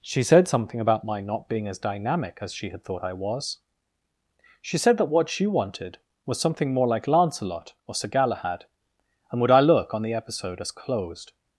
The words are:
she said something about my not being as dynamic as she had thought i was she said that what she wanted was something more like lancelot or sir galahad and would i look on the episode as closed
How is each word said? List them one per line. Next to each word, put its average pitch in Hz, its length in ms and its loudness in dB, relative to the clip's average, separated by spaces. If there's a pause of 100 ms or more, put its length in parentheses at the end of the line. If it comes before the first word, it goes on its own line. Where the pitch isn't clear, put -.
she - 220 -2
said 180 240 8
something 120 320 -2
about 110 260 2
my 104 160 -4
not 104 260 -6
being 107 200 -4
as 95 100 -8
dynamic 107 640 -4
as 98 120 -10
she - 160 -10
had - 140 -14
thought 92 200 -8
i 92 100 -6
was 104 460 -6 (1000)
she - 160 -6
said 233 200 6
that 208 80 2
what 160 240 2
she - 160 -2
wanted 101 540 -4 (260)
was 123 140 -4
something 156 340 -2
more 127 140 2
like 113 200 -2
lancelot 139 680 0 (140)
or - 80 -12
sir - 120 -4
galahad 107 580 -2 (680)
and 120 100 -4
would 120 100 4
i 131 80 10
look 139 360 4
on 110 80 -4
the 113 120 -4
episode 98 480 -6
as - 100 -8
closed 95 600 -6 (260)